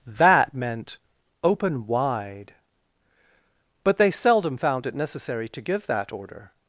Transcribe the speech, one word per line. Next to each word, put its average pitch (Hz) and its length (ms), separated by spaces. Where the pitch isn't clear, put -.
That 147 500
meant 120 420
"Open 170 420
wide!" 107 680
But 196 160
they 208 100
seldom 185 480
found 131 300
it 123 80
necessary 131 540
to - 120
give 190 240
that 104 260
order. - 420